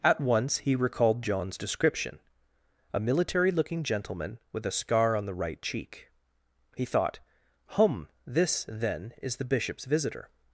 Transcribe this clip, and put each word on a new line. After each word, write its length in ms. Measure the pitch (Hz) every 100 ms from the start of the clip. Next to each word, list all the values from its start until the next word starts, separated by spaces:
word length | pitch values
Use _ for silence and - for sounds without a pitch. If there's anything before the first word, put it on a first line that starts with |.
At 160 | 156 170
once 380 | 131 113 135 -
he 200 | 139 127
recalled 460 | 123 - 117 117
John's 360 | 113 95 92 -
description 640 | 101 - 160 - - - _ _ _ _ _ _ _
'A 60 | -
military 520 | 110 143 175 180 185
looking 320 | 175 147 165
gentleman 540 | 147 104 - 92 80 117 _
with 160 | 110 107
a 60 |
scar 420 | - - 113 113
on 120 | 107 101
the 80 |
right 280 | 90 85 76
cheek.' 480 | - 110 - - - _ _ _ _ _ _
He 120 | - 127
thought, 340 | 113 92 - _ _ _ _ _
'Hum! 420 | - 214 104 - _ -
this, 380 | 127 175 - -
then, 460 | 110 113 82 101 -
is 140 | 127 -
the 80 |
bishop's 400 | 127 127 - -
visitor.' 460 | 127 156 139 58 - _ _